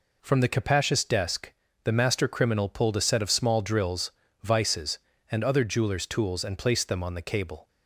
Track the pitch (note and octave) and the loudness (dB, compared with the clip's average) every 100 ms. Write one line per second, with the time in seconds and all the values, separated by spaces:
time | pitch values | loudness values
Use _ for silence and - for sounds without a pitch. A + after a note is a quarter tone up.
0 | _ _ - C3+ B2 - - C#3+ - C3+ | _ _ 0 2 2 0 2 2 4 -2
1 | - A2 F2 - - _ _ _ - A2+ | 0 0 0 -6 -10 _ _ _ -2 2
2 | B2+ - C3 - B2 G#2+ G2+ - A#2 G#2 | 2 2 -2 2 2 2 -2 0 0 0
3 | - A#2+ G2+ - A#2+ A2+ G2+ G#2+ F2+ F2+ | 0 0 0 0 2 0 2 0 0 -2
4 | - _ _ _ F#2+ A2+ G#2+ - D#2+ - | -6 _ _ _ 0 2 2 -2 -4 -10
5 | _ _ _ A2+ A#2 C#3 A2+ A#2 G#2+ F#2 | _ _ _ -2 2 2 2 0 0 -2
6 | - - G#2 F2+ G#2+ F#2+ B2 A#2 - F#2+ | -4 -2 -2 -2 -6 -2 0 0 -2 -4
7 | F2+ F2 - G#2+ F2 F2 - _ | -4 -6 -4 -4 -4 -10 -18 _